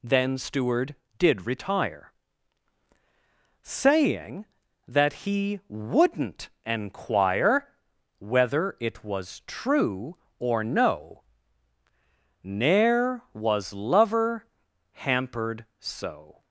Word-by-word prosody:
Then 130 +2 +2
steward 130 +1 -2 0.2
did 95 - +4
retire, 185 +11 -3 1.5
Saying, 275 -7 +2 0.4
that 145 0 +3
he 200 0 -3
wouldn't 175 - 0 0.2
enquire 100 -3 +1 0.5
Whether 125 - +1
it 115 -1 -5
was 95 -3 -7
true 170 - -1 0.2
or 120 -3 0
no: 110 - 0 1.2
Ne'er 220 - +3
was 105 -2 -1
lover 225 - +2 0.5
hampered 120 -3 -2
so. 75 0 -9
130 Hz, 75 wpm, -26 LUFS, -, 1.5 s, did